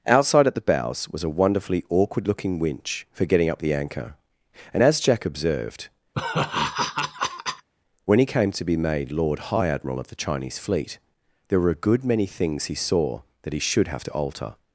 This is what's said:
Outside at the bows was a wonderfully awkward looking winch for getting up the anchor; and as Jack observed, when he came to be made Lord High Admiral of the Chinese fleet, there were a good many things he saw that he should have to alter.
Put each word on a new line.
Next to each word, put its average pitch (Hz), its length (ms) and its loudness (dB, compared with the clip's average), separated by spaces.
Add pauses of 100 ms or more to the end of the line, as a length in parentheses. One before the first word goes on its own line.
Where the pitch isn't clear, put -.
Outside 139 400 6
at 123 80 0
the 113 60 -4
bows 64 480 -2
was 78 140 -6
a 82 60 -2
wonderfully 95 580 2
awkward 98 400 2
looking 98 300 -2
winch - 540 -4
for - 140 -2
getting 85 240 4
up 80 100 -4
the 78 140 0
anchor; 71 420 -6 (580)
and 95 100 4
as 147 200 6
Jack 120 240 2
observed, 71 640 -4 (2250)
when 104 140 4
he 131 80 4
came 101 260 0
to - 120 -8
be 82 120 2
made 78 340 -2
Lord 76 280 0
High 104 300 -2
Admiral 67 300 -4
of 64 100 -10
the - 80 -16
Chinese 67 420 -6
fleet, 82 400 -4 (500)
there 95 120 2
were 87 100 4
a 78 140 -4
good 123 200 2
many 113 220 2
things 78 400 -2
he 78 80 -6
saw 73 480 -2 (200)
that 73 120 -6
he 76 40 -4
should - 300 0
have 73 160 -8
to - 80 -10
alter. 69 460 -6 (180)